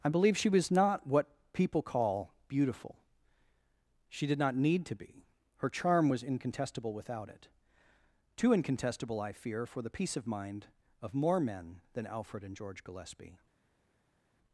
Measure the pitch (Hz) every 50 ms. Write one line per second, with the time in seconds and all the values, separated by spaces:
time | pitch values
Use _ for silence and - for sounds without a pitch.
0 | - 147 156 175 190 214 196 - - 220 190 190 165 - 185 175 196 202 202 -
1 | - 143 135 147 143 _ _ _ _ _ - - 185 - - 160 - - - 123
2 | 117 104 95 101 95 - _ _ _ _ 131 139 143 131 - - - - - _
3 | _ _ _ _ _ _ _ _ _ _ _ _ _ _ _ _ _ _ _ _
4 | _ _ - - 151 139 143 139 147 135 123 131 139 151 170 185 160 - 117 101
5 | 85 - - - _ _ _ _ _ _ _ _ - 135 - - - 175 175 170
6 | 160 143 127 120 120 139 131 120 - 127 117 - 139 - - 131 113 113 104 104
7 | 101 - 120 110 101 - - - - _ _ _ _ _ _ _ _ _ _ _
8 | _ _ _ _ _ _ _ - - 247 240 180 139 - 135 - - 123 117 -
9 | 135 113 113 107 104 104 101 - - 120 107 110 120 - - 135 113 117 - -
10 | 190 - - 139 117 120 107 101 98 101 101 104 101 - _ _ _ _ _ _
11 | - 101 107 139 147 165 185 185 151 117 101 92 87 82 90 90 _ _ _ 120
12 | 110 101 107 113 107 - - 104 98 95 95 - 110 98 95 - _ - 90 92
13 | 87 - - - 87 85 90 _ _ _ _ _ _ _ _ _ _ _ _ _
14 | _ _ _ _ _ _ _ _ _ _